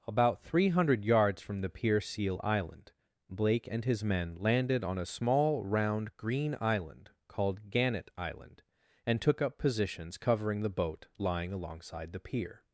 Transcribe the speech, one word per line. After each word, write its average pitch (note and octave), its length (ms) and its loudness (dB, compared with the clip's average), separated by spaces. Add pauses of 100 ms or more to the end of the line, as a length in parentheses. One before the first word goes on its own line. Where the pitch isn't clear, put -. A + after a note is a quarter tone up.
About A#2 340 2
three F#3+ 280 2
hundred D3+ 360 4
yards G#2+ 380 4
from G2+ 160 -6
the F#2+ 100 -2
pier G#2+ 320 2
Seal F#2+ 420 -2
Island, F2 480 -2 (360)
Blake G#2+ 400 0
and A2+ 160 -4
his A2+ 180 0
men F2+ 340 0
landed B2 460 2
on F#2 160 -2
a F2 80 -2
small C3+ 580 0
round G#2+ 520 0
green C#3 440 -2
island G2 500 -2 (180)
called G2+ 420 -2
Gannet A#2+ 480 0
Island, - 460 -10 (420)
and A2+ 160 2
took C#3+ 200 2
up C3+ 160 -4
positions G#2 580 -2
covering G#2+ 460 0
the G#2+ 80 -2
boat F2 380 -4 (100)
lying F2+ 340 -2
alongside E2+ 600 -10
the F2+ 60 -8
pier. - 440 -6 (100)